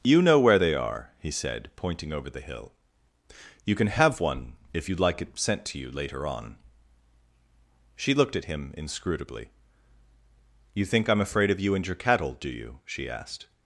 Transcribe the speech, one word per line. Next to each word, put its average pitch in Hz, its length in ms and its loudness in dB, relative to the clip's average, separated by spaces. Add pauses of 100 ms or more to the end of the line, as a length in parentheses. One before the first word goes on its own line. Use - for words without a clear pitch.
"You 156 200 6
know 165 160 8
where 117 180 8
they 85 200 6
are," 57 440 -6
he 78 120 -6
said, 60 440 -6
pointing 78 380 -6
over 71 180 -8
the - 100 -12
hill. 60 320 -14 (920)
"You 104 100 2
can 107 140 2
have 151 320 2
one 65 360 -4 (160)
if 85 160 -4
you'd 92 120 -4
like 87 240 0
it - 160 -12
sent - 280 -2
to - 120 -10
you 64 120 -10
later 67 360 -6
on." 57 320 -8 (1400)
She - 180 -2
looked 139 220 2
at 82 100 -4
him 73 320 -8
inscrutably. 71 720 -8 (1300)
"You 101 100 0
think 110 240 0
I'm 104 120 4
afraid 101 280 2
of 98 100 2
you 98 140 0
and 95 140 0
your 92 80 -4
cattle, 80 400 0
do - 140 -8
you?" 58 360 -12
she - 240 -10
asked. - 380 -12 (200)